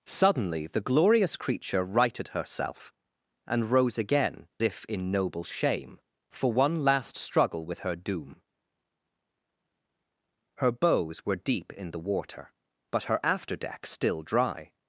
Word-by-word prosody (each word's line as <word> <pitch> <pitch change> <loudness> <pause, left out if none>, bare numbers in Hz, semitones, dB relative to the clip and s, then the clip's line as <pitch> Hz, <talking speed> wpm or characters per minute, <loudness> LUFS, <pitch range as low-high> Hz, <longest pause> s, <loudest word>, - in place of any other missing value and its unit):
Suddenly 95 - +3
the 110 - -2
glorious 180 - +5
creature 95 -1 -1
righted 120 +6 +1
herself, - - -4 0.5
and 115 -1 0
rose 125 -3 +4
again, 135 +6 0
if 115 - -1
in 95 -4 -4
noble 95 -3 -1
shame, - - -2 0.3
for 130 - -1
one 145 +6 +2
last 135 -2 +2
struggle 80 -1 +1
with 85 +1 -7
her 90 -2 -3
doom. 85 -5 -7 2.2
Her 125 - +3
bows 120 - +1
were - - +1
deep - - -2
in 95 -4 -9
the 85 - -7
water, 95 +4 -5 0.4
but - - -1
her - - +1
afterdeck - - -2
still 80 - 0
dry. - - -1
110 Hz, 130 wpm, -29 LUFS, 90-130 Hz, 2.2 s, glorious